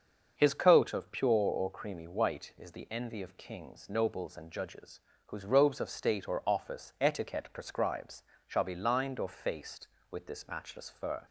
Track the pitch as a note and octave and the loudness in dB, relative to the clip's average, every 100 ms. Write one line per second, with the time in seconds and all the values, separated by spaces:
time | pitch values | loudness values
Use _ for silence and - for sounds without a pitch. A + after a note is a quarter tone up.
0 | _ _ _ _ D3 - F#3 E3 A#2 G2+ | _ _ _ _ 2 6 8 8 8 -4
1 | - - C3 A2+ G2 - F#2 - G#2+ F2+ | -6 -2 2 4 2 0 -2 -4 -8 -8
2 | E2 F#2+ G#2+ D2 - - F2 F2+ - A#2 | -8 0 0 0 -12 -14 -14 -12 -8 -6
3 | A#2+ A2+ F2+ - - G2+ D2 - - G#2+ | -6 -6 -8 -12 -12 -12 -12 -16 -2 2
4 | A2+ F#2+ E2+ - E2 G2 F#2+ - - - | 2 0 -6 -8 -8 -6 -6 -8 -18 -20
5 | _ _ - G#2+ F#2+ C3+ D3 B2+ A2+ - | _ _ -10 -8 4 6 6 4 -6 0
6 | A#2+ G#2 F#2 F2+ - G2+ - D2 - _ | 0 0 -2 0 2 0 -2 -10 -10 _
7 | C#3+ D3+ - E2 - - - - G2+ - | 0 2 -4 -4 -6 -12 -8 -2 0 -2
8 | - - _ _ _ - F#2 F2+ A2 B2 | -8 -18 _ _ _ -2 0 0 2 2
9 | C3+ A#2+ F#2+ - - D#2+ - - - _ | 0 -4 -6 -2 -4 -4 -10 -16 -18 _
10 | _ F2+ - D2 - E2 - - - - | _ -10 -8 -10 -8 -8 -8 -14 -14 -8
11 | F2+ B1+ - | -6 -6 -6